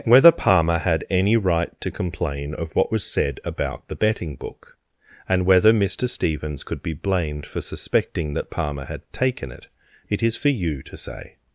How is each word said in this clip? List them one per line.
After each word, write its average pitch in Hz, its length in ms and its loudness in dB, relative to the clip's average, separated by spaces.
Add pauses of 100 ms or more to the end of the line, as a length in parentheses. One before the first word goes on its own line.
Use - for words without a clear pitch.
Whether 135 280 8
Palmer 85 480 2
had 85 320 0
any 95 260 4
right 87 320 0 (100)
to 90 120 -4
complain 76 640 -4
of 85 200 -6
what 98 160 2
was 110 120 0
said 71 400 -2
about 71 440 -4
the 95 80 -6
betting 90 400 -2
book, - 420 -12 (520)
and 92 160 2
whether 92 260 6
Mister 107 360 0
Stevens 76 560 -4
could - 200 -6
be 80 120 -4
blamed 78 520 -2
for - 140 -6
suspecting 80 760 -2
that - 180 -4
Palmer 71 340 -4
had 69 200 -8 (120)
taken 123 380 -2
it, - 160 -16 (420)
it 107 120 -2
is 117 140 0
for - 140 0
you 82 320 -2
to - 160 -12
say. - 380 -12 (180)